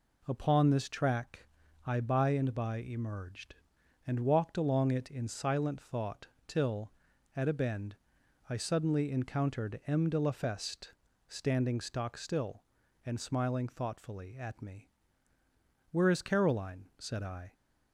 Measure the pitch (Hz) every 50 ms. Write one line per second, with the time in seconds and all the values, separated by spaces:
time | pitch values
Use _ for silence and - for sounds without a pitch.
0 | _ _ _ _ _ - 127 - - 151 147 147 147 147 139 139 - - - -
1 | 147 135 123 117 117 - - - - _ _ _ - - - _ - 127 123 123
2 | 117 113 127 131 135 139 143 139 135 131 113 123 117 113 113 113 120 127 120 117
3 | 117 110 104 101 92 90 98 - - _ - - _ _ _ _ _ _ _ _
4 | _ - 127 120 120 131 147 160 165 - - 175 160 143 131 135 135 135 131 127
5 | 127 - 143 131 117 113 - - - 135 139 147 147 147 143 139 - - - 120
6 | 110 101 - - - - _ _ _ - - 160 139 123 110 104 107 - _ _
7 | _ _ _ _ _ _ _ 135 131 147 156 139 135 120 110 101 101 104 101 _
8 | _ _ _ _ _ _ _ _ _ - 123 117 - - 170 165 156 160 151 147
9 | 147 143 139 131 127 - - 143 139 139 - - 110 104 110 - _ - 147 156
10 | 165 165 147 156 151 147 - - - 123 104 98 - - - _ - - - _
11 | _ _ _ _ _ _ - - - 139 131 127 123 123 120 117 - - - 127
12 | 117 120 - - - - 170 156 120 98 104 - _ _ _ _ _ _ _ _
13 | _ 123 120 117 - - 135 127 123 127 127 127 123 120 - - 127 117 110 -
14 | - - 104 95 92 95 110 131 127 113 107 - 113 101 95 98 - _ _ _
15 | _ _ _ _ _ _ _ _ _ _ _ _ _ _ _ _ _ _ - 165
16 | 180 185 180 - - - 196 202 196 165 123 104 95 95 92 95 98 - _ _
17 | - - 113 104 101 95 92 90 90 95 _ _ _ _ _ _ _ _